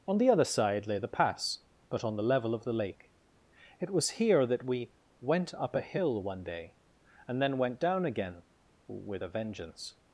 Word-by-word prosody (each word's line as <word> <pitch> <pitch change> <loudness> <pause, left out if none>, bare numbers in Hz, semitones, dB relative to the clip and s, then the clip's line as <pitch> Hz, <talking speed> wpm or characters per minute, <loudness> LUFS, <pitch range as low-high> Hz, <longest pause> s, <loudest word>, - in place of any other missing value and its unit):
On 195 +1 +3
the 250 +4 +6
other 245 - +8
side 105 0 +1
lay 105 -2 0
the - - -4
pass, - - +1 0.3
but - - -4
on 110 - -2
the 105 - -2
level 115 -1 +3
of 115 - -8
the 120 - -2
lake. 105 -5 -4 0.7
It 180 +2 -5
was 165 -6 +2
here 210 - +6
that 125 +1 0
we 125 -2 -3 0.3
"went 160 +6 +1
up - - -4
a - - +2
hill 105 - -1
one 95 -2 -6
day 85 -1 -9 0.5
and 125 0 -3
then 135 -1 +2
went 125 -2 0
down 185 +2 +2
again" 90 - -4 0.5
with - - -8
a - - -5
vengeance. 105 -8 -8
120 Hz, 195 wpm, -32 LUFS, 105-150 Hz, 0.7 s, other